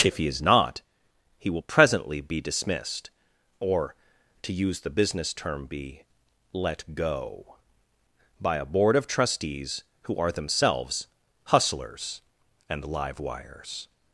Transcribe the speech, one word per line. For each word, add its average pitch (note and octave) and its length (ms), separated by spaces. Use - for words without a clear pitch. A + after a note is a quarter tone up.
If F#2 140
he D#2 100
is C2 140
not, F2 400
he - 120
will E2 140
presently A2+ 600
be D2+ 200
dismissed, - 720
or, F#2 360
to G2+ 100
use F#2 280
the D#2 100
business F#2+ 420
term, D2 340
be C#2 360
"let E2 420
go," C2+ 640
by E2+ 180
a C#2 80
board G2+ 300
of C#3 120
trustees C#2+ 760
who G2+ 140
are E2+ 160
themselves D2 760
hustlers - 760
and D2 140
live C#2+ 360
wires. B1+ 720